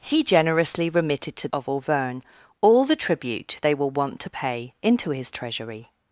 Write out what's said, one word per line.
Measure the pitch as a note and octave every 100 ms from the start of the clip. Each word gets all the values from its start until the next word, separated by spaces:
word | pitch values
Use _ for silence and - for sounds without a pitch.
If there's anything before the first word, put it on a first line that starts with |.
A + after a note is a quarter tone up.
He | - D#4+
generously | C#4 F3 D#3+ D#3+ D#3+ - E3+
remitted | E3+ D#3+ C#3+ - -
to | D3
of | C#3+ C3+
Auvergne | C#3 C3 C#3+ B2+ B2+ _ _ _ _
all | G#3 A#3
the | C4+ D#4
tribute | - E3 B2 A2 - -
they | D3+
were | C#3+ C#3+
wont | C#3 C#3 -
to | -
pay | - C3+ A#2+ A#2+ _
into | G#3+ A#3+ -
his | C3 B2+
treasury." | - A#2+ - A2+ A2 A2+ _ _